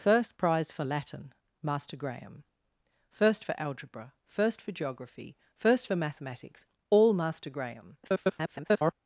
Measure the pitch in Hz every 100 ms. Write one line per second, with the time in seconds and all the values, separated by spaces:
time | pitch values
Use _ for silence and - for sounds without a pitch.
0 | 202 226 233 _ 175 160 156 - 135 147
1 | 135 - 139 _ _ _ 151 143 - 135
2 | 139 120 101 - _ _ _ _ _ _
3 | _ - 214 214 - - 151 131 139 117
4 | 120 _ _ - 220 226 - 175 147 127
5 | 127 - - - _ _ 220 247 - 180
6 | 151 - 135 123 - - - _ _ 208
7 | 226 190 160 - 147 139 123 117 87 -
8 | - 190 190 - 160 - - 208 156 _